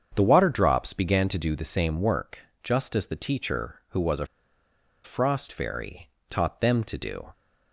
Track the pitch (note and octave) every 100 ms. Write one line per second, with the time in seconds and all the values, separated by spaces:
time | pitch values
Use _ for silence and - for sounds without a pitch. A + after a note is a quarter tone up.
0 | _ - G2+ D#3 F#3+ A#2 E2+ B1+ - -
1 | F2+ G2 F#2+ F2+ D#2 D2+ - - E2 D#2
2 | G#2+ D2 - - - _ - B2 - A2
3 | - - - C#3 - B1 A1+ - _ F#2+
4 | E2 D2 C#2 _ _ _ _ _ _ _
5 | - - C3 C#3 - - A#1 A1+ G#1+ -
6 | - _ _ - D#2+ - A#2 A#2+ A2 D2
7 | A1 G1+ G1+ - _ _ _